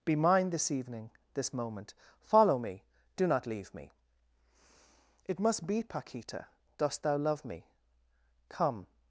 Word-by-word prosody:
"Be 160 -3 +2
mine 185 +4 +5
this 165 -3 0
evening, 120 -5 -6 0.2
this 135 -1 -3
moment; 110 -5 -7 0.3
follow 215 -8 +7
me, 100 -6 -8 0.3
do 185 - +2
not 130 -6 +2
leave 105 -6 -8
me! - - -15 1.3
It 185 - -4
must 215 -5 +1
be, 215 +3 0
Paquita! 130 - -10 0.3
Dost 145 -2 -1
thou 145 -1 +2
love 150 0 -1
me? 85 -10 -11 0.8
Come!" - - -1
145 Hz, 140 wpm, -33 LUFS, 120-180 Hz, 1.3 s, follow